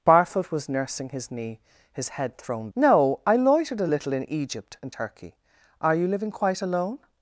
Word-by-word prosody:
Barfoot 175 +2 +6
was 150 -3 -4
nursing 135 0 -3
his 130 -3 -8
knee, 115 -2 -9 0.3
his - - -5
head - - -6
thrown. 110 -3 -7
"No; 150 - +6
I 210 +2 +7
loitered 270 -2 +3
a 185 - +1
little 150 -3 -1
in 135 0 -2
Egypt 145 -4 -6
and - - -12
Turkey. - - -10 0.5
Are 160 0 +4
you 175 +2 +1
living 205 +2 -2
quite 190 -1 -1
alone?" 185 +7 -2
165 Hz, 185 wpm, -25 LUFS, 135-200 Hz, 0.5 s, I